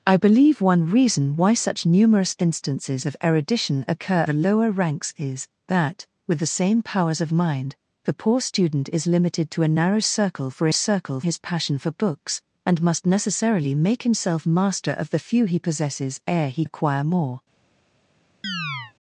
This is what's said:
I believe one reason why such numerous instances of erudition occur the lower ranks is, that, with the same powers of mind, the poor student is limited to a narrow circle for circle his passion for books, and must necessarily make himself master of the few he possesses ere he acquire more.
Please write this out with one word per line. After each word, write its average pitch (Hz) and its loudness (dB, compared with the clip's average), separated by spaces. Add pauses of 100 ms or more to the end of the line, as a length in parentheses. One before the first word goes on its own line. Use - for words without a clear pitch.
I 190 6
believe 247 6
one 175 4
reason 180 2
why 185 4
such - -4
numerous 190 4
instances 143 -4
of 139 -4
erudition 156 0
occur 170 0
the 156 0
lower 208 2
ranks 175 -4
is, 135 -8 (180)
that, 175 -2 (180)
with 160 -2
the 160 -2
same 214 0
powers 165 -2
of 160 -2
mind, 143 -2 (300)
the 131 -2
poor 226 0
student 151 -2
is 165 -4
limited 175 0
to 165 -2
a 156 2
narrow 170 2
circle 180 -2
for 160 0
circle 156 -2
his 170 -2
passion 151 -4
for 156 -4
books, - -4 (240)
and 175 2
must 170 0
necessarily 185 0
make 175 0
himself 196 0
master 180 0
of - -6
the 156 0
few 240 0
he 180 0
possesses 143 -4
ere 165 0
he 143 -4
acquire 143 -2
more. 147 -2 (1700)